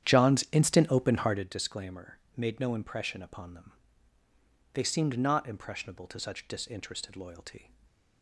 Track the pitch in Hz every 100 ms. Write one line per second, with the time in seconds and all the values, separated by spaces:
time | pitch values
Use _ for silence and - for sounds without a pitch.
0 | - 131 127 135 - 156 - 170 160 131
1 | 131 113 113 101 92 98 - 107 95 92
2 | 92 - _ - 117 110 127 113 98 113
3 | - 98 90 - 90 87 - _ _ _
4 | _ _ _ _ _ _ _ - 123 -
5 | 156 120 135 147 127 104 - 98 - 90
6 | 90 - - 95 - 101 - 110 - -
7 | - 98 90 85 - - - _ _ _
8 | _ _